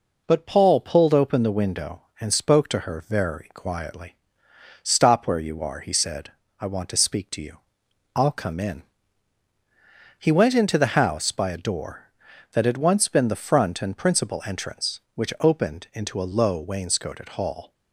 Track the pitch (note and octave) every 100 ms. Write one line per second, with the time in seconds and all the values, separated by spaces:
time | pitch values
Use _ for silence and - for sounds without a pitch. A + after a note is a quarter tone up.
0 | _ _ - E3 - G3+ G3 C#3 - E3+
1 | D#3+ D3 C#3 C3+ A2+ G2+ G2+ E2+ D#2 D#2+
2 | _ _ A2 - - D3+ - G2+ - D#2+
3 | - G#2+ F2 D2+ - - F#2+ E2+ D#2+ E2
4 | F2 _ _ _ _ _ - - - -
5 | B2 A#2+ - E2+ D#2 D#2+ D2+ C#2+ - F2
6 | F2 D2 - _ _ _ G2+ F#2+ F2+ -
7 | - G#2+ - - D2+ - _ _ _ _
8 | _ - C#3+ - F#2 E2 G#2 C#2+ _ _
9 | _ _ _ _ _ _ _ _ _ _
10 | - _ - D#3 A#3+ B3 G#3 D#3 C3+ D#3
11 | A2 D#2 - - G2 E2+ A2 F2 - -
12 | _ _ - - _ - A2+ B2+ D#3+ G3+
13 | - D3+ A#2+ G2+ - D3 F#2+ - G2 F#2+
14 | F#3 F3 G#2 E2+ - F#2 - - - -
15 | _ - A2 - D#3+ D#3 F2 D#2+ - A#2
16 | G#2 G2+ F#2 G2+ A2 F2 D#2+ G2 F2+ -
17 | - - - - F2+ - - _ _